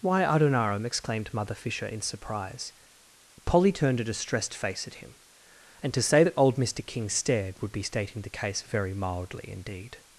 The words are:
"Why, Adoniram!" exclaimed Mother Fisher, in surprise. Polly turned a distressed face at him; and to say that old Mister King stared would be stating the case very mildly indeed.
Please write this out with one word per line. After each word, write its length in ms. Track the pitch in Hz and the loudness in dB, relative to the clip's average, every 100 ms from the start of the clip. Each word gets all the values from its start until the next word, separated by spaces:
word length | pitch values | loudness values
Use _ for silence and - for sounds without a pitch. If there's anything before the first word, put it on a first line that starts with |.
"Why, 220 | 185 190 | 4 4
Adoniram!" 600 | 165 156 151 127 110 101 | 4 6 6 4 2 0
exclaimed 480 | 120 - - 110 104 | -2 -4 -2 -4 -2
Mother 220 | 110 104 | -4 -4
Fisher, 320 | 110 117 - | -6 -6 -6
in 160 | 104 110 | -6 -6
surprise. 720 | - 104 - 107 95 127 - - - - - - - - | -6 -8 -6 -6 -6 -10 -12 -14 -20 -20 -20 -20 -20 -6
Polly 260 | - 175 196 | 4 6 6
turned 280 | 185 139 123 | 4 2 2
a 40 | |
distressed 520 | 113 104 - 117 - | -2 -4 -2 -2 -2
face 320 | - 101 92 - | -4 -6 -6 -10
at 80 | |
him; 200 | - - - - - - - - - | -14 -18 -20 -20 -20 -20 -20 -20 -6
and 100 | 139 | -2
to 80 | 131 | 0
say 220 | - 147 | 4 6
that 140 | 165 - | 6 6
old 220 | 135 123 | 4 6
Mister 240 | 123 - | 0 -2
King 260 | - 120 104 | -6 -6 -2
stared 540 | - - 117 95 95 | 0 2 0 0 -6
would 100 | 104 | -6
be 100 | 104 | -6
stating 420 | 98 113 101 110 | -4 -4 -4 -6
the 80 | 98 | -10
case 300 | - 104 98 | -6 -4 -6
very 320 | - 110 95 | -2 -2 -2
mildly 560 | 98 92 90 90 - - | -2 -2 -4 -6 -10 -10
indeed. 500 | 98 95 92 113 - - | -10 -10 -10 -12 -18 -20